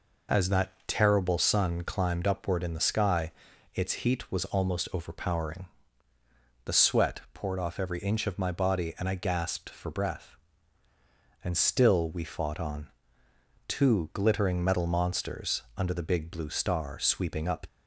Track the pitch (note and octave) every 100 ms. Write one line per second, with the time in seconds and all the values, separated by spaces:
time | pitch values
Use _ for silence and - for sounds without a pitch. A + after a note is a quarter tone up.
0 | _ _ - G#2 F#2 F#2+ F#2+ _ - -
1 | G#2 G#2 F2+ E2+ - G#2+ F2+ E2+ E2 -
2 | F2+ F2 F#2 G2 - F2 E2+ D#2+ - A2+
3 | G#2 F2 D#2+ - - - - - F#2 -
4 | B2 B2+ - F#2 - G2 F#2 F2 - F2
5 | E2+ - F2+ E2+ D#2 D#2 F2+ - _ _
6 | _ _ _ _ _ _ - - - A#2
7 | D#2 - - - G2 F#2 E2+ - F#2 F2
8 | G2 A2 - F#2 F#2 F2 F#2+ F#2 E2 -
9 | F#2 F#2+ F#2+ F2 E2 - - - D#2 E2+
10 | G2 D#2+ - - _ _ _ _ _ _
11 | _ _ _ _ F2+ F2 - - B2 F#2
12 | E2 E2+ E2 - D#2 D2+ D#2 D2 D2 _
13 | _ _ _ _ _ _ - - C#3 G#2
14 | D#2+ - G#2 G#2+ G2 F2+ F2+ F#2 E2+ F2
15 | F2+ - - - - - - - F2+ E2+
16 | D#2+ F2 D#2+ E2+ D2+ - - E2+ C#2+ C#2+
17 | - - F2 D#2 E2+ F2 - _